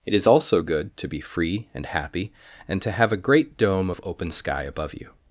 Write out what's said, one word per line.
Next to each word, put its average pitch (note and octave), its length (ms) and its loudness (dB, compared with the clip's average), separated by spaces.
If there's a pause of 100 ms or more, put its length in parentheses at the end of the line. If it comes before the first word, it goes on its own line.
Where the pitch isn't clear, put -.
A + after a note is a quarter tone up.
It F#2+ 80 0
is G2+ 140 4
also A2+ 340 6
good D#2 380 -4
to - 100 -8
be D2 140 -8
free F2 540 -4
and C#2+ 120 -8
happy, F2 460 -6 (340)
and G2 160 -2
to A2 80 -2
have G#2+ 220 2
a G#2+ 40 0
great D3 400 2
dome F#2+ 340 2
of F2 140 -6
open F2 280 -6
sky C#2+ 320 -4
above D2 300 -8
you." - 240 -16 (140)